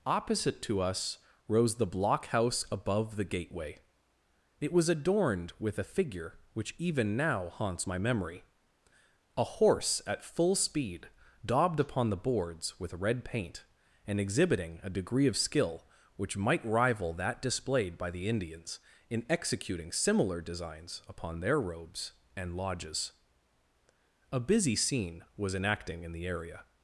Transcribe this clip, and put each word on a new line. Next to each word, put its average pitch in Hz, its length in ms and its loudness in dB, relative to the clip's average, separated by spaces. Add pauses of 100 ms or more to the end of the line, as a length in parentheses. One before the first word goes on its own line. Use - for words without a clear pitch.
Opposite 185 580 0
to 98 180 2
us - 380 -2 (280)
rose 110 280 6
the 113 120 2
blockhouse 117 840 2
above 104 460 0
the 101 120 -2
gateway; 78 480 -6 (800)
it 147 140 -2
was 170 160 6
adorned 147 720 2
with 107 180 0
a - 160 -6
figure 92 460 -4 (140)
which 110 260 -4
even 135 360 2
now 120 340 0
haunts 95 380 -2
my 90 120 -2
memory; 95 480 0 (920)
a - 80 2
horse - 640 4
at - 160 -4
full 180 320 2
speed, 110 540 -2 (340)
daubed 151 380 4
upon 123 260 2
the 95 160 0
boards 85 560 -2
with 87 220 -6
red 117 240 0
paint, 92 400 -6 (420)
and 104 140 0
exhibiting 101 600 0
a 95 160 -6
degree 123 300 2
of 107 80 2
skill 87 500 0 (300)
which 101 220 -4
might 113 260 2
rival 110 480 2
that 92 300 -4
displayed 117 560 0
by 90 120 -4
the 90 200 -4
Indians 85 500 -6 (300)
in 113 180 -4
executing 92 640 -2
similar 123 480 2
designs 85 680 -10
upon 82 320 -8
their 135 180 2
robes 82 540 -8 (240)
and 90 180 -6
lodges. 90 560 -4 (1200)
A 131 80 0
busy 156 360 4
scene 87 500 -2 (100)
was 98 180 -2
enacting 90 500 -2
in 82 100 -10
the 85 120 -6
area. 85 380 -6 (200)